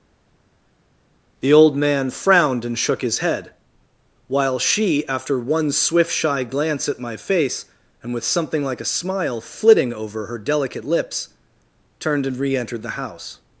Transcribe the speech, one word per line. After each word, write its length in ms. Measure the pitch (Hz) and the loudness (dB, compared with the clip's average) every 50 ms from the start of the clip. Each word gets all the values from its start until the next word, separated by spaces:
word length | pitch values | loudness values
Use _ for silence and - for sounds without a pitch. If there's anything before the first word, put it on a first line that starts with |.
| _ _ _ _ _ _ _ _ _ _ _ _ _ _ _ _ _ _ _ _ _ _ _ _ _ _ _ _ | _ _ _ _ _ _ _ _ _ _ _ _ _ _ _ _ _ _ _ _ _ _ _ _ _ _ _ _
The 140 | - 135 147 | 2 6 8
old 220 | 151 156 156 135 | 8 8 8 6
man 340 | 143 147 147 143 139 135 131 | 2 2 2 2 2 0 -2
frowned 560 | - - - 196 190 180 160 139 127 120 110 | -4 -2 4 6 6 6 6 4 0 -2 -2
and 120 | 120 117 | -4 -4
shook 240 | 113 - - 135 - | -2 0 -2 0 0
his 180 | - 117 - - | 0 -4 -2 -2
head; 320 | 170 175 139 104 90 - - _ _ _ _ _ _ _ _ _ _ _ _ _ _ | -2 -2 -2 -2 -6 -14 -20 _ _ _ _ _ _ _ _ _ _ _ _ _ _
while 320 | _ 127 139 139 135 127 123 | _ 0 0 2 2 0 0
she, 480 | - - - 202 220 185 151 143 147 | 0 0 0 2 2 2 2 0 0
after 300 | - 135 127 - - 139 | -2 -4 -4 -2 -2 -2
one 340 | 127 120 123 156 160 156 147 | -2 0 0 0 0 0 0
swift, 400 | 135 - - - 165 170 165 - | 0 0 -2 2 2 2 2 2
shy 320 | - - - 151 143 135 131 | 0 -2 0 0 0 0 -2
glance 460 | 113 135 143 151 160 151 131 - 151 | -4 -2 -2 0 -2 -2 -2 -2 -4
at 100 | 135 - | -4 -4
my 160 | 123 117 110 | -6 -8 -8
face, 500 | 104 - - 196 180 147 127 - - - _ _ _ _ _ _ _ | -10 -2 0 2 2 2 0 -2 -8 -10 _ _ _ _ _ _ _
and 120 | - 120 120 | -8 -6 -6
with 100 | 120 - | -4 -4
something 400 | - - 175 165 160 - 151 143 | -2 -2 -2 -2 -2 -2 -2 -2
like 180 | 135 127 - | -2 -4 -4
a 40 | 117 | -6
smile 540 | - - - 165 185 190 196 175 139 123 113 | -6 -6 -4 -4 -4 -4 -2 -2 -2 -4 -6
flitting 520 | - - - - - 220 220 175 139 120 117 | -8 -10 -10 2 6 6 8 8 6 0 -2
over 320 | 107 110 104 101 110 107 | -6 -6 -6 -6 -8 -6
her 120 | 95 120 | -6 -8
delicate 480 | 117 101 139 151 151 139 127 - 120 104 | -6 -2 0 0 0 0 -2 -6 -8 -2
lips, 440 | 131 165 160 - - - - - - _ _ _ _ _ _ _ _ _ _ _ _ _ _ | 0 0 0 0 -4 -8 -10 -10 -12 _ _ _ _ _ _ _ _ _ _ _ _ _ _
turned 260 | - 156 147 143 131 | -2 -2 0 0 0
and 100 | 135 127 | -2 -4
re 200 | 123 139 139 135 | -2 -2 -2 -2
entered 260 | 127 120 101 123 113 | -2 -2 -4 -6 -8
the 80 | 104 113 | -8 -8
house. 480 | - 139 135 110 90 82 - - - - _ _ _ _ | -8 -8 -8 -8 -10 -12 -14 -16 -16 -18 _ _ _ _